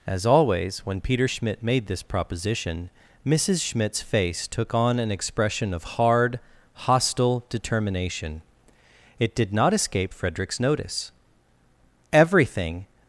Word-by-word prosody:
As 95 0 -4
always 120 - +4
when 95 -1 -6
Peter 130 +6 +1
Schmidt 115 -3 -3
made 120 -2 0
this 95 -2 -5
proposition, 90 -1 -4 0.3
Missus 155 +5 +2
Schmidt's 110 -6 -1
face 90 -6 -1
took 115 +1 -5
on 120 +1 +3
an 115 -3 -2
expression 105 +1 -2
of 85 -1 -7
hard, 120 +6 +2 0.3
hostile 125 -1 +2
determination. 90 -8 -4 0.8
It 115 -1 0
did 115 -5 -1
not 110 - +4
escape 95 - 0
Frederick's 95 +5 -4
notice. 140 +2 -1 1.0
Everything 115 - +4
110 Hz, 120 wpm, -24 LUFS, 95-125 Hz, 1.0 s, always